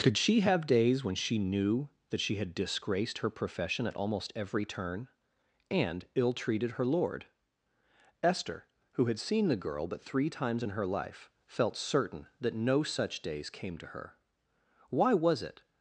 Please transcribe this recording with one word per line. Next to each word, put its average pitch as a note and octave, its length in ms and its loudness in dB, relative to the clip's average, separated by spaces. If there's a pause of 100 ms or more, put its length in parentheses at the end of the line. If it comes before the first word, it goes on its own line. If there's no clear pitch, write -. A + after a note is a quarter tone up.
Could A#2 160 6
she A3 220 4
have F#3 260 4
days B2+ 380 4
when G#2+ 100 -2
she - 240 -2
knew G2+ 500 2 (220)
that G#2 100 -4
she - 180 -2
had F2+ 180 -6
disgraced G2 640 -2
her A2 100 0
profession G2 560 -4
at G#2 100 -4
almost G2+ 380 -4
every G#2 300 -2
turn, G2 460 -6 (600)
and F2+ 360 0 (100)
ill A#2+ 160 4
treated A#2 400 -2
her B2 140 -2
Lord? C3+ 400 -2 (1000)
Esther, E3 420 0 (280)
who B2 120 4
had A2+ 140 0
seen G#3+ 300 2
the A#2 80 4
girl D#2 300 -4
but F#2+ 120 -6
three C#3 300 0
times A#2+ 340 -2
in A2+ 80 -2
her G2+ 160 -4
life, - 460 -6 (160)
felt - 280 0
certain F#2 520 -2 (120)
that A#2+ 140 -2
no B2+ 300 2
such - 400 -4
days D2+ 260 -6
came F2 300 -10
to - 80 -12
her. - 300 -14 (760)
Why G#3 240 4
was D#3+ 260 4
it - 220 -10 (180)